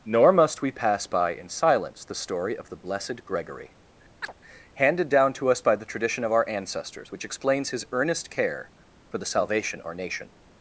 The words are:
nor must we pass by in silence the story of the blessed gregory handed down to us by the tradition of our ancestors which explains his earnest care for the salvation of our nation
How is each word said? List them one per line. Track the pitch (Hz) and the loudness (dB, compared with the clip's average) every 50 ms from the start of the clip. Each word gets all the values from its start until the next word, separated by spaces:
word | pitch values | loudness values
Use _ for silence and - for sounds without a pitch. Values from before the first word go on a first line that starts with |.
| _ | _
nor | 110 110 117 135 170 | 2 4 8 8 8
must | 196 180 160 147 - - - | 8 6 4 4 2 -4 -4
we | 135 | -4
pass | - - 120 107 104 101 - | -4 0 0 0 0 0 -2
by | - - 90 87 87 85 | -2 0 0 0 0 -2
in | - 90 | -6 -10
silence | 90 - - - 165 143 110 85 67 - - - | -12 -6 0 4 4 4 4 0 -4 -12 -16 -14
the | - 98 | -12 -10
story | - - - 98 87 90 104 123 | -10 -6 -6 -4 -4 -2 -4 -6
of | - - - | -6 -10 -14
the | 92 | -16
blessed | 82 87 90 95 98 - - 123 117 _ | -14 -8 -6 -6 -6 -4 -8 -10 -12 _
gregory | - 95 85 78 78 69 62 62 - _ _ _ _ _ _ - - _ _ - - - _ - - - - - _ _ | -6 -6 -4 -4 -6 -12 -14 -14 -18 _ _ _ _ _ _ -20 -20 _ _ -12 -12 -12 _ -20 -20 -20 -20 -20 _ _
handed | - 139 139 170 175 175 139 | 2 4 4 4 2 0 4
down | 139 139 135 135 131 | 4 4 4 4 2
to | - 143 127 | 0 2 2
us | 123 - | 2 4
by | - 120 107 | 4 2 2
the | 101 107 | 2 -2
tradition | - - 110 113 113 - - 117 | -10 -4 -2 -2 -2 -2 -2 0
of | 110 | 2
our | 113 113 - | 2 2 2
ancestors | - 110 101 95 - - 87 - - - - - - | 2 -2 -4 -4 -4 -8 -8 -8 -8 -14 -14 -14 -14
which | - 92 - | -12 -12 -10
explains | 104 - - - 135 135 139 139 - | -12 -10 -2 0 0 0 2 0 -4
his | - 117 - - | -6 -8 -6 -4
earnest | - 123 139 165 165 - - - | -2 0 0 0 0 -2 -6 -6
care | - - 113 87 73 65 - - _ _ _ _ _ _ _ _ | -2 -2 0 0 -2 -6 -12 -16 _ _ _ _ _ _ _ _
for | - 92 | -8 -8
the | 90 | -6
salvation | - - 104 90 85 107 110 104 - - 87 | -2 0 0 0 2 0 0 0 -2 -10 -8
of | - | -10
our | 82 85 | -10 -8
nation | 90 92 85 - - - - _ _ _ - - _ | -8 -8 -8 -8 -10 -10 -14 _ _ _ -20 -20 _